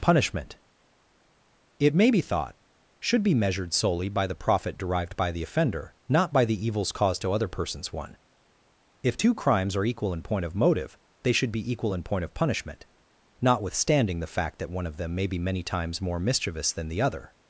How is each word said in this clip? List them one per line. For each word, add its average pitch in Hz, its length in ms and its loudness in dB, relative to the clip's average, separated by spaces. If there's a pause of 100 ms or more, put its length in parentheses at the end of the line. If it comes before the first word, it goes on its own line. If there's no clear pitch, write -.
Punishment, - 560 2 (1200)
it 143 140 6
may 202 160 6
be 233 140 6
thought, 76 360 -4 (440)
should 226 220 2
be 196 120 4
measured 95 380 2
solely 92 360 0
by 101 180 0
the 90 80 -4
profit - 420 0
derived 90 400 -2
by 90 140 0
the 82 120 -4
offender, 98 520 -2 (120)
not 156 260 2
by 131 120 4
the 107 200 -2
evils 107 280 -2
caused 95 300 0
to 92 100 0
other 107 160 0
persons; - 460 -8
one 78 240 -10 (840)
if 127 140 0
two 233 180 4
crimes 98 420 2
are 101 100 0
equal 110 260 -2
in 82 100 -4
point 98 240 -2
of 85 100 -8
motive, 107 420 0 (260)
they 123 80 2
should 117 200 0
be 113 200 -4
equal 110 220 -2
in 87 100 -4
point 92 200 -2
of 85 100 -8
punishment, - 520 -2 (540)
notwithstanding 113 800 2
the 82 80 -4
fact 82 300 -4
that 80 120 -6
one 90 160 -4
of 78 120 -8
them 85 160 -4
may 92 140 0
be 90 100 -2
many 92 240 -2
times 85 400 -4
more 87 180 -2
mischievous 87 520 -2
than 80 160 -6
the 85 140 -2
other. 82 320 -4 (160)